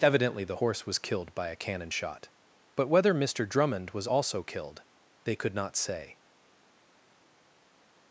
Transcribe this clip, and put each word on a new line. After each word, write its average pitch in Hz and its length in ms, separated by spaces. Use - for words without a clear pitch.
Evidently 123 420
the 90 140
horse 117 320
was 98 100
killed 90 380
by 87 140
a 82 80
cannon 90 340
shot, - 400
but 135 120
whether 180 280
Mister 131 320
Drummond 110 440
was 101 160
also 117 380
killed, 76 400
they 113 140
could 98 180
not 98 220
say." - 420